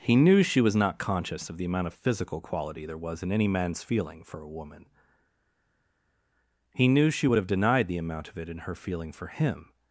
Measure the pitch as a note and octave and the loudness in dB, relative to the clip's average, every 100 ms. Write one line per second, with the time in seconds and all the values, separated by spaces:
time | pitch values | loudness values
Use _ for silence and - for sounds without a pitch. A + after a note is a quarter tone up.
0 | - A#2+ D#3+ G3 F#3 C3 A2+ G#2 G2+ - | 4 6 8 6 6 4 4 4 0 -2
1 | - F#2 F2 D#2 - E2+ F2+ F2+ F2 - | -4 -2 -4 -8 -10 -6 -4 -2 -4 -2
2 | C3 G#2+ F2+ D#2 - E2+ D#2 D#2 D#2 D#2+ | -2 -2 -4 -8 -6 -6 -6 -8 -12 -10
3 | E2 E2 F#2 G#2+ G#2 F#2+ F2+ E2 - A2+ | -8 -6 -2 0 2 2 -2 -4 -4 -2
4 | D#2+ D#2+ - D#2+ D2+ D#2+ D2+ D2+ - _ | -2 -12 -16 -16 -12 -12 -14 -18 -20 _
5 | _ _ _ _ _ _ _ _ _ _ | _ _ _ _ _ _ _ _ _ _
6 | _ _ _ _ _ _ _ - B2+ C3+ | _ _ _ _ _ _ _ 2 4 6
7 | D#3 - C#3 A2+ F#2+ F#2+ G#2+ B2+ F#2 F2 | 4 2 2 2 2 2 2 2 0 -4
8 | E2 D#2+ D#2 F2 E2 E2 - E2+ - F2 | -4 -8 -10 -12 -10 -10 -10 -10 -8 -8
9 | D#2+ - F2+ - D3+ D2+ D#2+ _ _ | -8 -12 -14 -4 -4 -4 -14 _ _